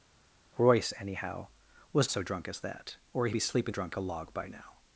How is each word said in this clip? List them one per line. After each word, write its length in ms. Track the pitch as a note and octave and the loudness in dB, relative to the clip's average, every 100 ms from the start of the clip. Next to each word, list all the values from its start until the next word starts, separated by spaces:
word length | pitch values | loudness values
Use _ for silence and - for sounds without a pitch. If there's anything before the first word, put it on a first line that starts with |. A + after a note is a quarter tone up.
| _ _ _ _ _ - | _ _ _ _ _ 4
Royce, 360 | A#2+ A#2 - - | 8 8 4 -6
anyhow, 480 | G2 F#2+ F#2 F#2 - _ _ - - | -8 -6 -6 -8 -12 _ _ -20 0
was 200 | D3+ B2 | 2 4
so 120 | - | 0
drunk 260 | F2+ F#2+ F2 | -2 -4 -6
as 120 | - | -8
that, 360 | F#2+ - - - _ | -8 -8 -14 -16 _
or 120 | C3 A#2+ | -2 0
he 100 | |
be 80 | A2 | 0
sleeping 360 | - B2+ A#2 | 2 0 0
drunk 260 | G2+ F2 G2 | -4 -4 -4
a 60 | |
log 320 | F#2+ E2 E2 | -4 -6 -6
by 140 | F#2+ F#2 | -8 -8
now. 340 | G#2 - - _ | -12 -18 -20 _